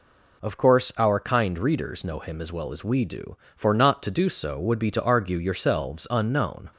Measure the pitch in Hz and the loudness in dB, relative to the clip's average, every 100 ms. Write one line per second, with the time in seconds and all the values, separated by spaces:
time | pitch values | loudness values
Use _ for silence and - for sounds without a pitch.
0 | _ _ _ _ 107 - 131 127 - - | _ _ _ _ -8 2 6 6 2 2
1 | 110 101 - 123 101 85 120 160 - - | 2 2 2 2 2 0 0 -2 -4 -6
2 | 92 78 - 80 82 85 73 78 101 131 | -6 -6 -8 -8 -6 -6 -6 -6 -2 0
3 | 95 - 50 - - _ 107 107 139 - | 0 -6 -12 -16 -20 _ 2 6 4 4
4 | - 95 190 - 76 69 95 113 110 110 | -2 0 0 0 -4 -2 -2 0 0 0
5 | 120 120 92 87 87 92 147 90 67 78 | 2 2 2 -2 -2 0 0 0 -2 -8
6 | - 120 107 139 95 50 - | -2 0 0 0 -2 -6 -16